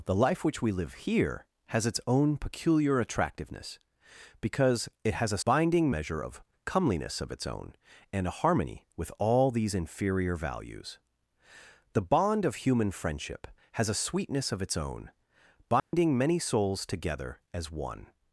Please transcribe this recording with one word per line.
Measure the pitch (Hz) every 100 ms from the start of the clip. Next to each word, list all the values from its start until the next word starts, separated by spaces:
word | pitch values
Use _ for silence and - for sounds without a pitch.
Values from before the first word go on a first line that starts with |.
The | -
life | 95 131 175
which | 160 -
we | 117
live | 90 82
here | - - 214 87 60 - _ _
has | 117
its | 113 - -
own | 131 147 147
peculiar | - - 165 156 143 131
attractiveness | 107 - 82 - 76 50 - - _ _ - - - _
because | 117 - 131 120 - _
it | 110
has | - 113
a | 101
binding | - 143 165 170 156
measure | 78 76 80
of | 64 - - _
comeliness | - 185 165 85 58 -
of | 65
its | - -
own | 52 50 - _ - _
and | 98 90
a |
harmony | - 160 170 69 52 _ -
with | 85 -
all | 107 123 135
these | 117 107
inferior | 95 82 - 98 95 90
values. | 85 76 57 57 53 - - _ _ _ _ _ - - - _
The | 113
bond | 90 151 196 214
of | 170 -
human | 131 123 104
friendship | - 85 73 - - - - _
has | - 107
a |
sweetness | 101 - 185 - 139 -
of | 101
its | 95 85
own, | 71 57 55 _ _ _ _ _ _
binding | 120 - 165 165 123
many | 139 175
souls | - 117 98 95
together | - 87 87 71 65 - _
as | 90 78
one. | 78 65 50 50 _ _